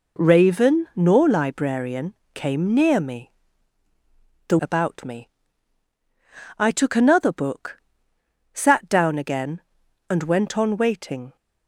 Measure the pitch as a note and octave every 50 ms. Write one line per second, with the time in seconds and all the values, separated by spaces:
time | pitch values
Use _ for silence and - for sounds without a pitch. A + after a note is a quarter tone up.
0 | _ _ _ - F3 D#3+ E3+ E3+ F#3 F#3+ F3+ G3+ A#3 C4+ D4+ E4 E4 _ _ F#3
1 | F3 E3+ F#3+ B3+ E4+ D#4+ A3+ E3 C#3+ C#3 C3 - D3 C#3 C3+ C3 B2 B2+ B2+ C3
2 | C#3 F#3 - _ _ _ _ - - C#3+ C#3 D3 F3 G3 A3 C4 D#4 E4 D4 G#3
3 | D3+ C3 B2 A#2+ B2 _ _ _ _ _ _ _ _ _ _ _ _ _ _ _
4 | _ _ _ _ _ _ _ _ _ - F3+ E3 - - E3+ E3 E3+ D3+ - -
5 | - B2+ A#2+ A#2 A#2 _ _ _ _ _ _ _ _ _ _ _ _ _ _ _
6 | _ _ _ _ _ _ _ - - - - - G#3 A3 A3+ - C#4 B3+ - A#3
7 | A#3+ C4 D#4+ F4+ - A3+ F3 - C#3 C#3 - - _ - - _ _ _ _ _
8 | _ _ _ _ _ _ _ _ _ _ _ - - C#4+ C#4 - - _ G3+ F#3
9 | E3+ D#3+ D3+ D3 C#3+ - C#3 C3+ C3 C#3 D#3+ F3 _ _ _ _ _ _ _ _
10 | _ _ F#3+ E3+ D#3 D#3 E3+ F#3 G#3 - - A3 A3 G#3+ G#3+ G3 A3+ A#3 A3 _
11 | - - C#3+ B2+ B2 B2+ _ _ _ _ _ _ _